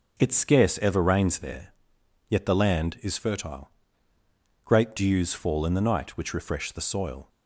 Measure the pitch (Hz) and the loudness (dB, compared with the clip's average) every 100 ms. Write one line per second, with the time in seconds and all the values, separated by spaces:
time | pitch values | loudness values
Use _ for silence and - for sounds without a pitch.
0 | _ _ 131 - - 143 95 - 104 92 | _ _ 0 0 2 4 4 2 0 2
1 | 87 95 92 - 71 64 - _ _ _ | 2 4 2 -2 -10 -12 -16 _ _ _
2 | _ _ _ 101 - 95 104 85 82 - | _ _ _ -4 0 2 2 0 -2 -4
3 | 101 - 113 101 82 69 69 _ _ _ | -8 -6 -4 -6 -8 -14 -18 _ _ _
4 | _ _ _ _ _ _ - 110 113 - | _ _ _ _ _ _ 2 2 2 0
5 | 98 95 87 - 90 76 82 90 110 92 | 2 2 0 -4 -2 -2 0 0 0 -2
6 | 65 - 80 80 - 78 - - - 98 | -4 -10 -8 -8 -6 -8 -8 -10 -8 -6
7 | 87 65 - _ | -6 -10 -16 _